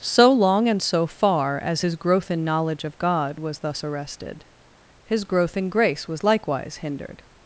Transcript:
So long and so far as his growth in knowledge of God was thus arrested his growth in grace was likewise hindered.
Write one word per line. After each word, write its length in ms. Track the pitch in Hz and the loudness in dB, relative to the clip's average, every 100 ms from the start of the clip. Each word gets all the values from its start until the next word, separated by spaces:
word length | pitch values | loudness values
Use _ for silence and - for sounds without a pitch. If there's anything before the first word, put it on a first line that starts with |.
So 300 | - - 247 | 2 6 8
long 340 | 269 190 196 233 | 8 4 4 2
and 140 | 202 | 0
so 240 | - 170 | 0 0
far 540 | 165 - 202 170 139 143 | 0 0 2 2 0 -2
as 200 | - 165 | -4 -2
his 160 | 180 165 | -2 -2
growth 340 | 175 185 - | 0 0 0
in 140 | 170 | -4
knowledge 400 | 160 160 160 156 | -2 0 -2 -4
of 120 | 151 - | -8 -4
God 420 | 175 175 143 147 | -2 0 -2 -4
was 200 | 156 147 | -8 -6
thus 240 | 151 147 | -8 -6
arrested 640 | 151 143 143 - - 156 - _ _ _ _ _ - | -6 -8 -8 -12 -12 -14 -20 _ _ _ _ _ -4
his 180 | 220 | -4
growth 320 | 202 185 170 196 | 0 0 0 -2
in 120 | 185 | -2
grace 400 | 202 220 156 - | 2 2 0 -8
was 160 | 160 | -2
likewise 520 | 208 220 - 135 - - | 0 0 0 -6 -6 -10
hindered. 460 | 156 143 - - - _ | -10 -8 -12 -16 -20 _